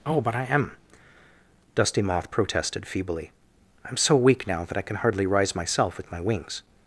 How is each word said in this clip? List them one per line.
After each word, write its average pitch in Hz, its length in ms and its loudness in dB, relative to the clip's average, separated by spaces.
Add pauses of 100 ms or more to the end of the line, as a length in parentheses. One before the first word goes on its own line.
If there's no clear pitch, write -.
"Oh, 151 160 2
but 113 140 0
I 131 140 -2
am!" 135 220 2 (1040)
Dusty 110 260 2
Moth 90 300 -2
protested - 560 -2
feebly. 90 460 -6 (540)
"I'm 127 100 -10
so 156 200 4
weak 127 320 4
now 87 160 -2
that - 140 -6
I 95 40 -2
can 104 160 -6
hardly 98 280 2
rise 98 280 2
myself 90 440 -2
with - 160 -14
my 85 80 -8
wings." 90 420 -4 (240)